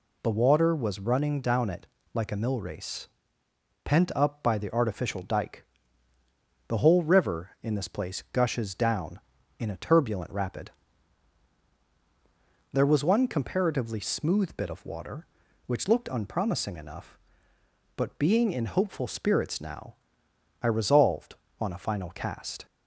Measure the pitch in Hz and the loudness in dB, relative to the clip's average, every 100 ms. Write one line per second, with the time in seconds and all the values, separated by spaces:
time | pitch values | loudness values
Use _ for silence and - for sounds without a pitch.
0 | _ _ 117 104 123 151 165 160 113 98 | _ _ -2 2 4 6 4 2 -2 -2
1 | 98 127 147 147 123 123 113 87 - _ | 0 0 0 -2 0 0 0 -4 -10 _
2 | _ 113 107 101 120 131 87 78 - - | _ -4 -4 -2 -2 -2 -6 -10 -10 -12
3 | - _ _ _ _ _ _ _ - 151 | -14 _ _ _ _ _ _ _ 2 2
4 | 175 - 143 - 120 110 101 117 117 - | 4 2 0 0 -2 0 -2 0 0 0
5 | 123 - - 107 - - _ _ _ _ | -6 -6 -2 -2 -2 -12 _ _ _ _
6 | _ _ _ _ _ _ _ 113 139 180 | _ _ _ _ _ _ _ 4 6 6
7 | 156 185 127 82 90 _ 113 104 - - | 6 4 4 -4 -6 _ -4 -4 -4 -6
8 | 90 - - 127 123 - 101 - 117 107 | -6 -6 -4 0 2 0 -6 -2 0 0
9 | 80 - _ _ _ _ 107 95 - 165 | -4 -12 _ _ _ _ -6 -6 4 4
10 | 127 98 - 98 92 - 82 _ _ _ | 4 -4 -4 -4 -4 -6 -14 _ _ _
11 | _ _ _ _ _ _ _ _ _ _ | _ _ _ _ _ _ _ _ _ _
12 | _ _ _ _ _ _ _ 135 139 151 | _ _ _ _ _ _ _ 2 4 4
13 | 143 214 254 - 127 185 180 147 113 110 | 4 2 2 0 -2 0 0 0 -2 -6
14 | - - 151 208 196 - 98 80 - 82 | -6 -2 0 0 0 -4 -6 -6 -8 -8
15 | 80 127 - _ _ _ - 123 - 240 | -8 -10 -12 _ _ _ -6 -4 2 0
16 | - 123 101 - 220 165 - 82 73 78 | 0 -4 -2 -2 0 -2 -4 -8 -10 -12
17 | - - _ _ _ _ _ _ _ - | -14 -20 _ _ _ _ _ _ _ -6
18 | 113 _ 151 226 233 127 110 175 208 - | -6 _ 2 4 2 0 0 0 0 -4
19 | 127 - 202 165 80 - 76 76 - - | -6 -2 0 0 0 -6 -8 -10 -12 -20
20 | _ _ _ _ _ _ 120 110 104 147 | _ _ _ _ _ _ 0 0 4 6
21 | 113 80 - - _ _ 104 87 - 104 | 6 0 -10 -20 _ _ -6 -4 -4 -4
22 | 87 - 107 - - - - _ | -4 -6 -6 -6 -12 -12 -16 _